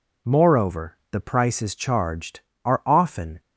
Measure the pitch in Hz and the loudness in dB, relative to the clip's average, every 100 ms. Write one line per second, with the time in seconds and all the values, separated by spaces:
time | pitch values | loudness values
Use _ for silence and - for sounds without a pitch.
0 | _ _ 117 143 170 135 98 82 82 _ | _ _ 0 4 6 4 2 -4 -12 _
1 | _ 104 - 127 123 - 107 - - 117 | _ -10 -2 0 0 -2 -8 -6 -2 -2
2 | 85 82 - - _ _ 120 131 - 156 | -2 -4 -10 -18 _ _ -4 -2 2 2
3 | 175 - 80 80 _ | 2 -4 -10 -12 _